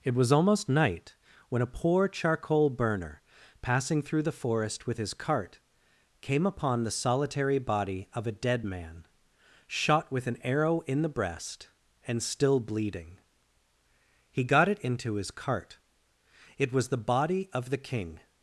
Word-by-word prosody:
It 130 -3 0
was 130 0 +4
almost 200 +8 +5
night, 135 - +2 0.3
when 120 -1 0
a 125 - +1
poor 175 - +2
charcoal 160 -4 +2
burner, 105 - -3 0.4
passing 130 +5 +1
through 155 +2 -1
the 165 - 0
forest 110 -5 -3
with 120 - -3
his 110 -3 -3
cart, - - -3 0.6
came 140 +6 +1
upon 135 -11 0
the 110 - -3
solitary 140 +3 +1
body 100 -5 -3
of 120 - -6
a 115 - -2
dead 125 +1 -1
man, 85 -4 -10 0.6
shot 155 0 +2
with 130 -2 -3
an 120 0 -3
arrow 155 +5 +2
in 135 +2 -1
the 165 - 0
breast, 95 - -6 0.4
and 115 -2 -2
still 135 +3 +3
bleeding. 105 -6 -6 1.1
He 130 - -1
got 155 +8 +6
it 205 0 0
into 120 -3 -3
his 95 -2 -4
cart. - - -5 0.8
It 135 -1 0
was 130 -2 +1
the 135 - 0
body 150 - 0
of 125 0 -4
the 140 - -1
King. 105 - -7
125 Hz, 155 wpm, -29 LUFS, 110-150 Hz, 1.1 s, got